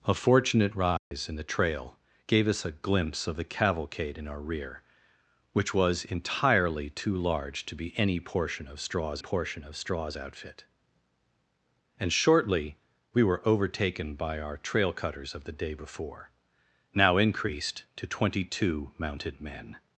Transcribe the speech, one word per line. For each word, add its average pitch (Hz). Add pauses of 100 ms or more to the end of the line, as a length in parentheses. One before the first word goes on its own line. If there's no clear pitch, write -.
A 98
fortunate 123
rise 87
in 80
the 78
trail 76 (260)
gave 110
us 104
a 87
glimpse 82
of 82
the 82
cavalcade 82
in 76
our 73
rear, 73 (720)
which 104
was 90
entirely 87
too 98
large 80
to -
be 82
any 95
portion 80
of 71
Straw's 78
portion 78
of 76
Straw's 78
outfit; 69 (1400)
and 90
shortly 98 (360)
we 120
were 90
overtaken 92
by 78
our 76
trail 98
cutters 71
of 73
the 82
day 78
before, - (600)
now 95
increased 98 (140)
to -
twenty 98
two 78
mounted 73
men. 73 (220)